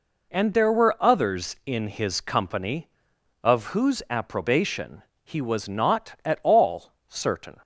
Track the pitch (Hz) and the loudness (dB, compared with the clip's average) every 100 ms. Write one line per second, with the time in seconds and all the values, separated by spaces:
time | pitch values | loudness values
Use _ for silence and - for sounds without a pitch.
0 | _ _ _ 180 214 220 220 226 226 - | _ _ _ -2 2 4 4 4 2 4
1 | 202 226 107 92 - - - 117 107 98 | 4 4 2 0 -6 -10 -6 -4 -4 -4
2 | 104 90 - 120 95 101 95 151 - _ | -4 -4 -2 -2 0 -4 -4 -6 -10 _
3 | _ _ _ _ 110 123 - 202 269 254 | _ _ _ _ 2 2 0 -2 0 -2
4 | - 120 - 104 90 139 202 - 67 87 | -4 -6 -4 -4 0 0 0 -6 -10 -14
5 | _ _ _ 160 120 113 101 101 127 220 | _ _ _ -6 -4 -4 -4 -2 0 0
6 | - - 156 156 160 220 104 87 - _ | -6 -10 -6 -2 4 4 4 -2 -14 _
7 | _ - 123 90 - - | _ -6 -4 -4 -8 -20